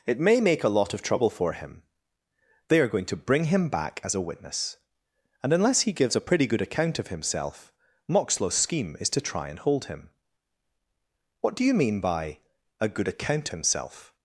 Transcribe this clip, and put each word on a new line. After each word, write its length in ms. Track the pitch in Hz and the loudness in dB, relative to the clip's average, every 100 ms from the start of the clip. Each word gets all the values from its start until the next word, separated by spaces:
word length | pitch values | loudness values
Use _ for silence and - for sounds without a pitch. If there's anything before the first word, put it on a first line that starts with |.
"It 140 | - 120 | -2 2
may 220 | 175 247 | 4 4
make 220 | 208 160 | 4 4
a 60 | 113 | 4
lot 240 | 104 101 | 2 2
of 100 | 107 | -2
trouble 260 | - 131 113 | -2 2 2
for 240 | - 85 | 2 -2
him. 300 | 78 71 71 _ _ _ _ _ _ _ _ _ | -2 -12 -16 _ _ _ _ _ _ _ _ _
They 100 | 160 | 2
are 80 | 123 | 4
going 180 | 104 95 | 0 -2
to 80 | |
bring 300 | 90 - 143 | -8 0 0
him 240 | 160 196 170 | 2 2 2
back 300 | 82 76 - | -2 -4 -6
as 120 | - | -4
a 60 | 98 | -2
witness, 560 | 85 - 71 - - - _ _ _ _ _ _ | -4 -8 -10 -6 -6 -8 _ _ _ _ _ _
and 100 | 131 | 0
unless 280 | 170 214 254 | 2 4 2
he 120 | - | 0
gives 220 | 170 127 | 2 2
a 120 | 113 | 2
pretty 220 | - 175 127 | 2 2 4
good 140 | 113 | 2
account 380 | 95 - 165 151 | 0 0 0 -2
of 100 | 101 | -6
himself, 640 | 82 - 80 73 - - _ _ _ - | -6 -4 -4 -6 -8 -20 _ _ _ 0
Moxlow's 480 | 180 135 - 92 | 0 0 -2 0
scheme 400 | - - 165 92 78 | 0 -2 -2 -4 -4
is 100 | - | -4
to 100 | 135 | -2
try 280 | - 85 71 | -4 -6 -8
and 100 | 80 | -4
hold 260 | - 143 | -2 -2
him" 260 | - 76 78 _ _ _ _ _ _ _ _ _ _ _ _ _ | -4 -12 -14 _ _ _ _ _ _ _ _ _ _ _ _ _
"What 160 | 220 220 | -4 0
do 80 | |
you 80 | 254 | 2
mean 260 | 240 120 104 | 4 2 0
by 400 | 92 82 78 76 _ _ _ _ | -2 -2 -4 -10 _ _ _ _
a 80 | 107 | -4
good 220 | - 95 | 0 -4
account 420 | - - 151 147 | -4 -2 -2 -4
himself?" 600 | 85 - 76 64 - - _ | -4 -2 -2 -6 -14 -20 _